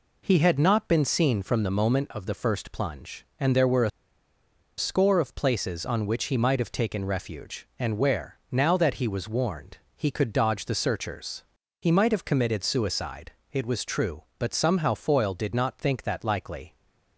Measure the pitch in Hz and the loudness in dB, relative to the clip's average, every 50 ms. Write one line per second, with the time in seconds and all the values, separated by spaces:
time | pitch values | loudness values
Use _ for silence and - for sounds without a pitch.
0 | _ _ _ _ - - 190 156 151 180 151 131 147 180 208 214 - _ 170 156 | _ _ _ _ 2 2 4 6 6 4 4 4 4 4 4 2 2 _ 2 2
1 | 143 - - - 165 143 120 101 95 - 127 113 107 92 95 101 107 113 123 135 | 2 2 2 2 2 4 2 0 0 0 0 0 2 2 2 2 4 4 2 2
2 | 143 - - 113 92 104 101 - - 120 104 - - - - - 107 85 76 67 | 0 -2 -8 -8 -6 -6 -6 -2 0 -2 -2 -2 -4 -12 -6 -6 -4 -4 -6 -10
3 | 73 - - - - _ _ _ 139 135 127 131 131 127 127 127 120 107 _ _ | -12 -14 -16 -16 -18 _ _ _ 0 2 4 4 4 4 4 2 2 0 _ _
4 | _ _ _ _ _ _ _ _ _ _ _ _ _ _ _ - - - - - | _ _ _ _ _ _ _ _ _ _ _ _ _ _ _ -8 -8 -2 2 2
5 | 190 202 196 180 143 - _ - - 135 123 104 - 104 87 82 - - 120 110 | 4 4 4 2 2 0 _ -2 0 0 0 0 -2 -4 -6 -6 -4 -2 -2 -2
6 | 104 101 113 120 - - 139 117 117 127 135 123 117 - - - 120 107 - 101 | 0 0 -2 -2 -2 -2 0 2 2 2 2 0 -2 -4 -2 -2 -2 -2 -2 -4
7 | 98 98 98 90 - - 82 71 - - - - - _ _ _ 131 113 110 104 | -2 -2 -2 -4 -4 -8 -12 -12 -10 -12 -14 -14 -14 _ _ _ -2 -2 0 0
8 | 135 143 117 85 73 - - _ _ _ 120 127 139 160 180 175 170 143 - - | 0 0 0 0 -4 -10 -16 _ _ _ -2 0 2 2 2 2 2 0 2 0
9 | 127 110 95 95 85 107 107 123 131 107 85 73 71 - - - _ _ _ _ | -2 -2 -2 -4 -4 -2 -2 -2 0 -2 -4 -6 -12 -16 -20 -20 _ _ _ _
10 | - 147 - - 143 117 98 135 117 110 110 - - - 117 - - 143 113 - | -4 -2 0 0 -2 0 2 0 2 2 0 -2 -4 -4 -4 -2 0 -2 -2 -2
11 | - 90 76 73 - - - - _ _ _ _ _ _ _ _ - 170 165 185 | -4 -10 -10 -10 -12 -12 -12 -14 _ _ _ _ _ _ _ _ 0 2 4 4
12 | 214 233 - - - - 151 131 123 113 113 101 - - - 131 110 98 - - | 4 2 0 -2 0 0 0 0 2 0 0 -2 -2 -2 0 0 0 0 -2 -4
13 | 87 73 65 73 76 - - _ _ _ - 139 120 113 123 - - - - - | -6 -8 -10 -12 -16 -18 -20 _ _ _ -6 -6 -2 -2 -4 -4 -4 -6 -2 -2
14 | 127 92 76 76 - _ _ _ 123 117 - - - 160 185 180 156 131 110 - | -2 -2 -4 -8 -14 _ _ _ -4 -4 -2 0 2 2 2 2 0 0 -2 -2
15 | - - 147 131 110 98 95 90 107 101 90 123 127 131 _ _ - 143 135 - | 0 2 2 2 2 0 -2 -2 -4 -2 0 -2 -2 -2 _ _ -2 -2 -2 0
16 | - 113 92 82 - 110 104 95 _ - 85 71 67 - _ _ _ _ _ _ | -4 -6 -6 -4 -2 -2 -2 -2 _ -8 -10 -10 -12 -16 _ _ _ _ _ _
17 | _ _ _ | _ _ _